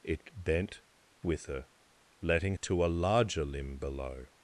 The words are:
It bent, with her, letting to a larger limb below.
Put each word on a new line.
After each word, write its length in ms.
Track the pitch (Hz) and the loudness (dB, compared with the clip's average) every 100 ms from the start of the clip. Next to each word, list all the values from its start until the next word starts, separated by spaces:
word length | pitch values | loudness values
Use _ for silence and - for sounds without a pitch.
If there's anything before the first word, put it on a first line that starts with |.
It 280 | - 80 - - | -2 -4 -4 -6
bent, 380 | 85 80 101 - _ _ _ _ | 0 0 0 -8 _ _ _ _
with 220 | 90 76 - | -2 -2 -4
her, 200 | 67 60 _ _ _ _ _ | -8 -10 _ _ _ _ _
letting 360 | 82 82 95 95 | 2 2 2 -2
to 240 | - 90 | 0 2
a 20 | 85 | 4
larger 580 | 85 90 117 107 82 | 4 4 4 4 0
limb 320 | 71 69 67 67 | -2 -4 -6 -6
below. 500 | 69 67 65 65 64 _ | -6 -6 -8 -10 -14 _